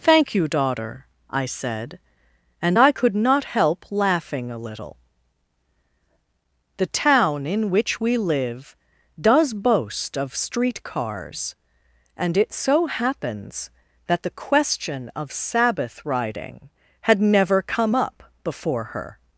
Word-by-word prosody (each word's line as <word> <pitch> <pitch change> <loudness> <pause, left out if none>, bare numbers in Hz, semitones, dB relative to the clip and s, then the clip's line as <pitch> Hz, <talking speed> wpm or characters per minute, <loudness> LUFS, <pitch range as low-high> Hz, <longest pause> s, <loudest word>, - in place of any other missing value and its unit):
Thank 320 -3 +6
you, 180 -6 +2
daughter," 130 -4 -2 0.2
I 135 0 -1
said, 120 -3 -6 0.6
and 175 +6 +3
I 270 +4 +9
could 245 -6 +1
not 265 +6 +4
help 170 -8 0
laughing 175 -11 0
a 120 - -8
little. 115 - -11 1.8
The 190 -1 0
town 190 - +3
in 210 +4 -1
which 205 +4 +1
we 235 +2 +1
live 140 - -3 0.4
does 265 - +5
boast 200 - 0
of 135 -1 -4
street 245 -1 -2
cars, - - -6 0.6
and 175 +1 -2
it 210 - +3
so 305 +5 +2
happens 125 - -4 0.4
that 175 0 0
the 180 - -4
question 165 - 0
of 150 -3 -7
Sabbath 235 - 0
riding 125 -1 -5 0.3
had 220 -2 +4
never 195 -2 +4
come 225 +5 0
up 260 - -1 0.2
before - - -4
her. - - -10
190 Hz, 125 wpm, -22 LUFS, -, 1.8 s, I